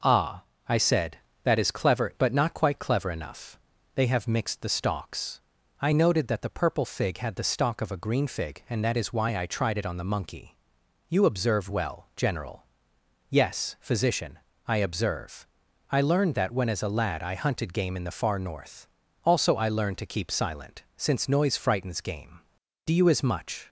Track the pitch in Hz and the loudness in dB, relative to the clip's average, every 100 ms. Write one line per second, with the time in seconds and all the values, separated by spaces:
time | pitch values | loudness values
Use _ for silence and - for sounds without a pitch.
0 | 139 117 80 - _ _ - 120 - 110 | 6 4 2 -8 _ _ 0 0 4 2
1 | 82 - _ _ 127 113 101 - 151 120 | 0 -8 _ _ 2 2 2 2 2 2
2 | 110 _ 127 131 160 - 151 143 - 107 | 0 _ 0 2 0 2 0 0 0 0
3 | 92 82 80 - - - _ _ _ - | 0 -6 -8 -12 -18 -20 _ _ _ 0
4 | 123 123 117 113 - - 110 - 110 76 | 2 2 0 0 -2 -6 -4 -2 -2 -2
5 | - - - - _ _ _ _ 147 151 | -8 -10 -10 -12 _ _ _ _ 2 4
6 | 170 160 123 117 113 - 170 - 127 - | 4 4 0 -2 -4 0 0 0 -4 0
7 | 101 90 120 95 110 - 127 113 98 92 | -2 0 -6 -4 -4 0 0 0 -4 -4
8 | 104 123 143 - 80 - - 117 110 117 | -2 0 0 -2 -6 -8 -6 -2 0 0
9 | 107 113 113 101 90 - 123 107 95 87 | -2 -2 0 -2 -4 -2 0 0 -2 -4
10 | 90 104 92 - - _ _ _ _ _ | -2 -2 -4 -12 -16 _ _ _ _ _
11 | _ 175 190 98 110 107 95 101 76 - | _ 4 4 4 2 2 0 -4 -4 -8
12 | - - 117 82 69 - _ _ _ _ | -16 -2 -2 -2 -8 -12 _ _ _ _
13 | _ _ _ 139 123 - - - - 113 | _ _ _ 2 2 -2 -10 -10 -2 0
14 | 127 - 76 76 _ _ - 110 98 85 | 2 0 -8 -14 _ _ -2 0 0 0
15 | 110 78 - - - _ _ _ _ 139 | 0 0 -8 -18 -20 _ _ _ _ 0
16 | 139 180 196 120 95 123 117 101 104 107 | 2 2 2 2 0 0 0 0 0 0
17 | 110 82 87 92 147 127 101 107 92 92 | 0 -2 -4 -2 -2 -2 -4 -2 -2 -2
18 | 87 - 110 98 92 76 - - - _ | -6 -2 0 0 -4 -8 -12 -20 -20 _
19 | _ _ - 170 - 113 110 107 101 95 | _ _ 2 4 4 2 2 2 0 -4
20 | 101 107 90 - 92 76 69 - _ - | -4 -4 -4 -2 -2 -4 -12 -18 _ -6
21 | - 131 - 139 147 - - 104 92 85 | -2 0 2 2 2 0 0 0 -2 -8
22 | - 78 - 80 _ _ _ _ - 170 | -8 -8 -14 -20 _ _ _ _ 0 4
23 | 175 147 131 87 - - - | 6 4 2 -2 -6 -14 -12